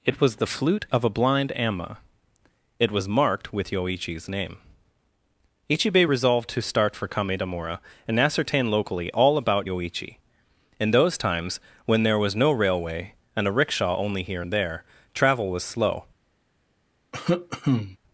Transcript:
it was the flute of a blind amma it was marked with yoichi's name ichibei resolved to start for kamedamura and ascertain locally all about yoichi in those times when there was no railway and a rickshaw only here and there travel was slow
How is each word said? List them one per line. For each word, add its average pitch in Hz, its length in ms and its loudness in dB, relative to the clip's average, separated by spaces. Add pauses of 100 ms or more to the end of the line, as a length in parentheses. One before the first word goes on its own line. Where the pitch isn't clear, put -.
it - 160 0
was 131 180 2
the 107 100 0
flute 175 440 -2
of 123 120 2
a 113 80 2
blind 135 440 0
amma 101 440 -4 (800)
it 113 120 4
was 98 160 -2
marked 110 460 0
with 101 160 -4
yoichi's 90 580 -4
name 98 300 -8 (1120)
ichibei 180 400 4
resolved 123 440 2
to 120 100 -4
start 107 340 0
for - 140 -8
kamedamura 92 720 -4 (260)
and 110 100 0
ascertain 139 540 0
locally 98 400 -2
all 139 260 4
about 104 300 0
yoichi 90 540 -6 (600)
in 107 120 0
those 143 260 4
times 87 440 -4 (260)
when 110 180 4
there 110 140 4
was 101 180 0
no 139 160 2
railway 90 600 -2 (240)
and 101 100 0
a 98 40 0
rickshaw 104 440 0
only 98 260 -4
here 90 200 -6
and 87 120 -6
there 90 320 -2 (300)
travel 123 380 2
was 90 120 -2
slow - 420 -2 (2000)